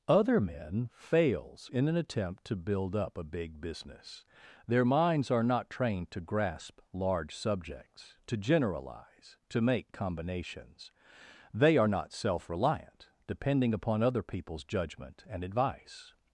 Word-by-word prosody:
Other 220 +5 +6
men 105 +6 -4
fails 165 -3 +1
in 130 +2 +2
an 165 - +1
attempt 110 - -3
to 115 - -3
build 95 +1 -2
up 100 -3 -2
a 90 - -6
big 80 0 -8
business; 80 -1 -11 0.4
their 125 +2 +4
minds 150 +1 +4
are 120 -2 +4
not 120 -2 +2
trained 100 -10 -2
to 100 - -8
grasp 95 0 -3
large 90 -5 -2
subjects, 95 -7 -6
to 120 - -2
generalize, 100 - -1
to 120 - 0
make 125 -1 +2
combinations; 90 -2 -7 0.6
they 150 +8 +7
are 110 -5 +6
not 100 -3 -1
self - - -2
reliant, - - -1 0.2
depending 135 -4 +1
upon 110 0 0
other 120 -4 +3
people's 85 -4 -9
judgment - - -6
and 90 -1 -8
advice. 125 - -3
105 Hz, 140 wpm, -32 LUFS, 90-125 Hz, 0.6 s, they